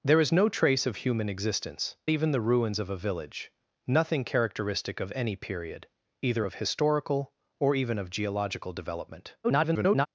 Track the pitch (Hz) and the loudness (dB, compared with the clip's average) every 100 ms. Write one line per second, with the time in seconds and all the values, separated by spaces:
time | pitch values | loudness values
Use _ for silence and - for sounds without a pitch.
0 | 139 160 147 165 208 - 147 131 127 107 | 6 6 6 4 4 4 2 4 0 -2
1 | 127 113 104 95 104 101 82 73 - - | -2 0 -2 -2 -2 -2 -6 -8 -10 -6
2 | - 156 156 139 110 123 113 104 95 95 | -2 0 2 2 4 2 2 -2 -4 -2
3 | 101 90 76 - - _ _ _ - 139 | -2 -4 -6 -12 -14 _ _ _ 0 2
4 | 165 151 123 127 113 - 104 98 - - | 2 -2 0 0 0 0 -2 -2 -4 -6
5 | 98 131 117 98 - 92 85 87 - _ | -6 -2 -4 -4 -6 -6 -6 -10 -16 _
6 | _ _ 127 113 101 - 107 - 151 151 | _ _ -2 0 -2 -4 -6 0 2 0
7 | - 139 135 _ _ _ 143 139 120 107 | 0 -4 -4 _ _ _ 0 2 0 -2
8 | 92 98 104 101 101 98 92 87 85 85 | -4 -4 -2 -2 -2 -4 -6 -6 -6 -6
9 | 80 82 - - 240 147 156 165 185 135 | -8 -14 -18 -4 0 2 2 2 4 2
10 | 143 | 2